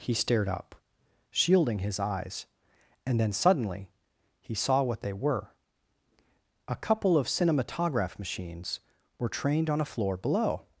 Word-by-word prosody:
He 120 - -1
stared 110 -3 +2
up, 95 -2 -6 0.6
shielding 165 - +4
his 100 +1 -3
eyes, 100 -1 -4 0.6
and 125 -3 +1
then 110 -2 +2
suddenly 100 - +2 0.5
he 115 - -8
saw 130 +6 +3
what 120 -4 -2
they 100 - -4
were. 110 -1 -2 1.2
A - - -2
couple 200 -7 +3
of 135 - -2
cinematograph 145 - +1
machines 85 -3 -6 0.4
were 120 - -1
trained 155 +6 0
on 150 0 +1
a 155 - +1
floor 100 -9 -2
below! 90 - 0
115 Hz, 140 wpm, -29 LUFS, 100-150 Hz, 1.2 s, shielding